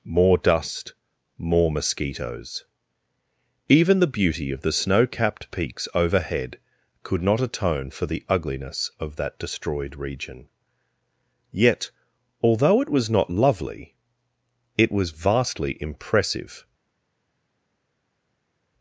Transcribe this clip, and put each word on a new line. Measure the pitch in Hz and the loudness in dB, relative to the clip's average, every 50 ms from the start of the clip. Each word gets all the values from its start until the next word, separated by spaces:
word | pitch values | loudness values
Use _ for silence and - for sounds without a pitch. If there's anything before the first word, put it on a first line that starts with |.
| _ | _
More | - 82 87 90 95 92 | 0 2 4 6 6 6
dust, | 85 - 90 82 80 - - - - - - - _ _ _ _ _ _ _ _ | 6 6 4 4 4 0 -6 -10 -12 -14 -16 -20 _ _ _ _ _ _ _ _
more | - 87 82 85 85 85 82 | -8 -2 2 4 4 4 2
mosquitoes. | 76 73 - - - - 76 69 67 - 67 60 60 58 58 - - - _ _ _ _ _ _ _ _ _ _ _ _ _ _ _ _ _ _ _ _ _ - | 0 -2 -4 -4 -4 -4 -6 -6 -6 -8 -8 -8 -8 -10 -12 -14 -16 -16 _ _ _ _ _ _ _ _ _ _ _ _ _ _ _ _ _ _ _ _ _ 4
Even | 139 160 165 175 196 185 | 4 6 6 4 4 2
the | 180 | 2
beauty | 147 - 110 98 85 76 - 76 67 | 0 0 0 0 0 0 -2 -4 -4
of | 67 67 | -6 -4
the | - 80 | -4 -4
snow | - - - 95 95 107 127 | -2 -2 0 2 2 2 2
capped | 127 - - 117 107 - - - _ | 0 0 -2 -2 -2 -2 -6 -20 _
peaks | - 95 82 62 - - - - - | -6 -6 -6 -6 -6 -10 -12 -4 0
overhead | 90 87 85 95 92 82 - 87 73 64 62 - - _ _ _ _ _ _ _ _ _ | 0 0 2 0 0 -2 -2 -4 -6 -6 -6 -12 -18 _ _ _ _ _ _ _ _ _
could | - 95 90 | -4 -4 0
not | 87 95 107 113 | 2 0 0 0
atone | 127 120 - - 104 90 78 69 67 71 | -2 -6 -4 -2 -2 0 0 -2 -4 -8
for | - - 90 | -6 -6 -4
the | 78 80 73 _ - | -4 -4 -6 _ -2
ugliness | 95 90 80 76 67 67 67 65 - - - - _ _ | -2 -2 0 -4 -6 -6 -8 -10 -8 -8 -10 -10 _ _
of | 82 76 73 | -10 -10 -6
that | - 73 69 _ _ | -6 -8 -8 _ _
destroyed | - 73 - - - 82 73 73 71 69 69 | -12 -10 -10 -8 -6 -6 -4 -4 -6 -8 -8
region. | 69 69 69 69 67 - - 65 64 67 _ _ _ _ _ _ _ _ _ _ _ _ _ _ _ _ _ _ _ _ _ | -10 -8 -10 -8 -10 -12 -14 -14 -18 -20 _ _ _ _ _ _ _ _ _ _ _ _ _ _ _ _ _ _ _ _ _
Yet, | - 95 110 120 - - - - _ _ _ _ _ _ _ _ _ _ | -2 4 4 4 4 2 -8 -14 _ _ _ _ _ _ _ _ _ _
although | - 117 113 107 135 160 202 247 | 2 2 4 4 4 4 4 2
it | 277 - | 2 2
was | 147 135 117 107 | 0 0 0 2
not | 110 98 - - | 2 2 2 2
lovely, | 87 95 123 143 120 82 78 58 55 55 - _ _ _ _ _ _ _ _ _ _ _ _ _ _ _ _ _ _ | 2 2 4 4 2 0 -6 -8 -8 -12 -16 _ _ _ _ _ _ _ _ _ _ _ _ _ _ _ _ _ _
it | - 113 110 | 2 2 4
was | - 101 95 85 | 4 0 0 -2
vastly | 80 78 82 98 107 123 123 - - - 78 71 - - | -4 0 2 2 4 4 2 0 -4 -4 -4 -4 -4 -4
impressive. | 73 78 73 _ - - - 104 - - - - - - - - _ _ _ _ _ _ _ _ _ _ _ _ _ _ _ _ _ _ _ _ _ _ _ _ _ _ _ _ _ _ _ _ _ _ _ _ _ _ _ _ _ _ _ _ | -6 -8 -8 _ -4 2 2 2 2 2 -6 -6 -8 -10 -18 -20 _ _ _ _ _ _ _ _ _ _ _ _ _ _ _ _ _ _ _ _ _ _ _ _ _ _ _ _ _ _ _ _ _ _ _ _ _ _ _ _ _ _ _ _